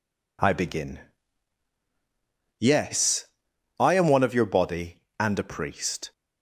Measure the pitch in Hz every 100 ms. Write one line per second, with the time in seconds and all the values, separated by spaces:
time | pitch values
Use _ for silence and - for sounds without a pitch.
0 | _ _ _ _ 98 90 85 85 71 69
1 | - _ _ _ _ _ _ _ _ _
2 | _ _ _ _ _ _ 113 147 90 -
3 | - - - _ _ _ _ - 131 185
4 | 170 135 127 120 107 95 87 85 87 _
5 | _ - 107 98 - - 73 - - -
6 | - _ _ _